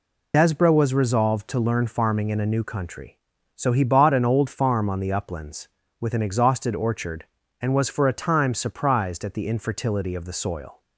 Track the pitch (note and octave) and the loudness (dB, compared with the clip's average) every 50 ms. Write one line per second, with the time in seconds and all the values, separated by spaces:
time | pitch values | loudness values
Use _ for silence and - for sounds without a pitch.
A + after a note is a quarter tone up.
0 | _ _ _ _ _ _ - D3 E3 E3+ D#3 - F3 E3+ D#3+ D3+ D3 C3 C3 C#3 | _ _ _ _ _ _ 2 4 4 4 4 4 4 6 6 6 4 4 2 0
1 | C3+ A#2 A#2 A2+ G#2+ A2 A2 G#2 - - - B2+ A2+ A#2 A#2 A#2+ B2 A2+ - - | 2 2 2 2 2 2 0 -2 -4 -4 -2 0 0 2 2 0 0 -2 -2 0
2 | A2+ A2 G#2+ G#2+ G#2 G#2+ G#2+ G#2+ G#2 G#2+ A2 A2+ A2 - - G2+ F2+ E2+ - - | 0 0 0 0 0 -2 -2 -2 0 0 0 -2 -2 -4 -6 -8 -8 -8 -10 -14
3 | C#2 - _ _ _ _ _ _ _ _ _ - - B2+ A#2+ C3 C#3 A#2 C3+ C3 | -16 -16 _ _ _ _ _ _ _ _ _ -4 -2 0 2 2 2 4 4 4
4 | C#3+ D#3 C#3+ B2+ A#2+ A#2+ B2+ C#3 C#3+ B2+ - - C3+ C3 B2 A2+ G#2 G2+ F#2+ F#2+ | 6 6 4 2 2 2 2 2 2 0 -2 -2 0 0 2 0 0 0 -2 -2
5 | F#2+ F#2+ F#2+ G2+ - - F2+ D#2+ D#2 D2 D2+ - - _ _ _ _ _ _ _ | -2 -2 -2 -4 -4 -6 -10 -10 -10 -12 -12 -14 -16 _ _ _ _ _ _ _
6 | A#2+ A2+ A#2+ A2 A2 G2+ F#2+ A#2 A#2+ B2+ C3+ - - B2+ G#2 D#2+ G#2 A#2 A2 - | -6 -2 -2 -2 -2 -2 0 2 2 2 2 2 -2 -4 -2 -2 -2 -2 -4 -4
7 | - E2+ E2 E2 - _ _ _ _ _ _ _ - B2+ C3+ C#3 C3+ - - - | -6 -8 -8 -8 -12 _ _ _ _ _ _ _ -2 0 0 0 0 0 0 2
8 | C#3+ C3+ B2+ - - - E3 D#3 C#3+ C3 A#2+ - - A2+ _ - - C#3+ C3 A2+ | 2 2 0 -2 -2 0 0 2 2 0 -2 -2 -4 -6 _ -2 0 0 2 2
9 | G2 F#2 F2 - - G2+ - A2 F2 G#2 A2+ A2 - A#2 G#2 - - A#2+ G#2 G2+ | 0 -2 -6 -6 -8 -6 -6 -4 -4 -2 -4 -4 -4 -6 -6 -4 -4 -2 -2 -2
10 | F2+ F2+ F2+ F2+ E2+ F2+ F2 - - G2 E2+ D2+ C2+ - - _ _ _ _ | -2 -4 -6 -6 -8 -8 -8 -6 -6 -6 -6 -6 -10 -14 -18 _ _ _ _